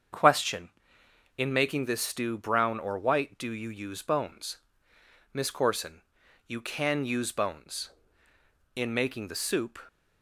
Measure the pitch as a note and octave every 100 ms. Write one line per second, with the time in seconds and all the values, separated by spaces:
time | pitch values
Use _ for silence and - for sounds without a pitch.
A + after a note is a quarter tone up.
0 | _ - D3+ C#3+ - F2+ F2 _ _ _
1 | - _ _ - C3 C3 C#3 D3 B2 A#2
2 | - - A#2 A2+ G#2+ A#2 A2+ A2 F2 G2
3 | A2 D3 C#3 - B2 A2 A2+ G#2 G2+ F#2+
4 | - D3+ G2 F2 - - _ _ _ _
5 | - - _ C#3 C3 - B2 G#2+ E2 E2+
6 | _ _ _ _ _ A#2 - - D3 D3
7 | B2+ A#2+ A2+ - G2+ D2+ - - - _
8 | _ _ _ _ _ _ _ B2+ A#2+ A#2
9 | C3 B2 G2+ - - E3+ A#2 - - _
10 | _ _